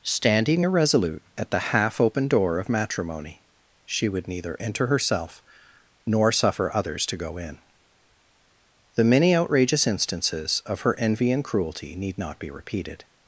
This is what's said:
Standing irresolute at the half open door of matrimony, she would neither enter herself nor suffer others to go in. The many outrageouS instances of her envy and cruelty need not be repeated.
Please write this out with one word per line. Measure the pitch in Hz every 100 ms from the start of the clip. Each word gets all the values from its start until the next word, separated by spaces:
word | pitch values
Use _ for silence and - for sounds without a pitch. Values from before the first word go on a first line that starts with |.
Standing | - - 117 107 117 165
irresolute | 175 180 151 131 85 78 _ -
at | 143
the | 95
half | - 113 107 -
open | 113 143 135
door | 131 92 85
of | 92
matrimony, | 113 - - 85 80 76 - _ _ _ _
she | - - 110
would | 95 90
neither | 90 85 -
enter | 110 - 127
herself | 139 - 92 82 - _ - - - _ _ -
nor | 110 110
suffer | - 104 - 90
others | 107 90 80 -
to | 87
go | 82 85
in. | 82 71 _ _ _ _ _ _ _ _ _ _ _ _ _
The | -
many | 113 127 175
outrageouS | 170 170 143 127 151 131
instances | 98 - 87 - 80 78 -
of | - 98
her | 120 -
envy | 113 110 123
and | 131
cruelty | 139 107 82 - 69 85
need | 98 90
not | 82 76
be | 78
repeated. | 71 - 101 78 80 - _